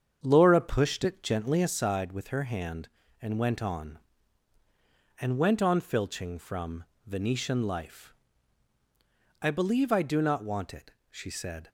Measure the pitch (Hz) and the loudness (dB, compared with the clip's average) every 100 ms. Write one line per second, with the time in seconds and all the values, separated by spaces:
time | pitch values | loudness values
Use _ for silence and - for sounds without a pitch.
0 | _ _ 131 147 180 170 165 131 147 - | _ _ 6 8 10 8 4 0 0 0
1 | 185 - - 110 110 165 180 - 110 98 | -4 -4 -2 -2 0 0 0 0 0 0
2 | 92 98 - 135 131 107 85 82 80 _ | -2 -8 -6 -6 -4 -4 -6 -8 -12 _
3 | _ _ 110 107 120 117 104 82 78 76 | _ _ -6 -2 -2 -2 -4 -6 -10 -16
4 | _ _ _ _ _ _ _ _ _ _ | _ _ _ _ _ _ _ _ _ _
5 | _ - 127 127 175 220 190 180 - 120 | _ -6 -4 0 2 2 2 0 0 -2
6 | 101 - 90 87 - 95 85 82 - _ | -2 -6 -8 -10 -8 -6 -6 -10 -14 _
7 | - 98 107 127 - 127 107 87 80 - | -10 -4 -2 -2 -2 -2 -2 -4 -8 -18
8 | - _ _ _ _ _ _ _ _ _ | -20 _ _ _ _ _ _ _ _ _
9 | _ _ _ _ 151 151 185 240 262 214 | _ _ _ _ -2 0 0 2 2 2
10 | 143 151 156 147 104 101 90 87 - _ | 2 0 2 0 -2 -4 -6 -12 -18 _
11 | _ - 92 - 92 82 82 | _ -14 -12 -8 -8 -10 -12